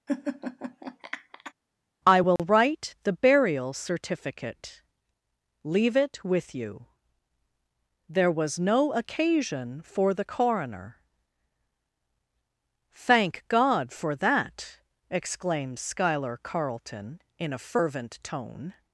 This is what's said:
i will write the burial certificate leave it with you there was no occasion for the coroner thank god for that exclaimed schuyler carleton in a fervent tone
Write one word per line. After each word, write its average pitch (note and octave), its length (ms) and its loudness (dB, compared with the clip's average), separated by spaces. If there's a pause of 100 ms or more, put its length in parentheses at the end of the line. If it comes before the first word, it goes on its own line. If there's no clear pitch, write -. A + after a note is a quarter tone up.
(2000)
i F#3 160 8
will F3 240 4
write A3+ 600 2
the G#3 80 0
burial F3 600 4
certificate - 1080 -8 (800)
leave A3 320 2
it C#4 280 0
with F3+ 300 0
you A2+ 320 -8 (1200)
there F3+ 220 2
was D#3 260 -2
no A3+ 340 2
occasion A3 920 -2
for G3 300 0
the G3 120 -2
coroner C3 760 -2 (1900)
thank A3 580 2
god A3+ 440 2
for D3+ 240 -4
that - 640 -2 (300)
exclaimed D#3 680 -4
schuyler D3 600 -2
carleton A#2+ 840 -8 (180)
in D3+ 140 -4
a B2+ 60 -6
fervent C3 640 -4
tone B2 520 -10 (200)